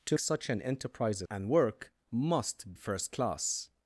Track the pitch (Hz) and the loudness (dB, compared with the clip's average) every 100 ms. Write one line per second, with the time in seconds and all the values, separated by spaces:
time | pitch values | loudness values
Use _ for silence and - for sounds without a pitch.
0 | - 156 - 156 - 113 127 131 123 - | 2 2 2 -2 0 -2 -2 -4 -4 0
1 | 113 98 90 101 98 160 120 - - _ | 0 0 -4 -4 4 4 4 0 -18 _
2 | _ 117 151 165 - - 101 90 - 95 | _ 0 2 2 0 -8 -14 -10 -4 -4
3 | - - 117 80 - - - _ | -4 -2 -2 0 -4 -4 -8 _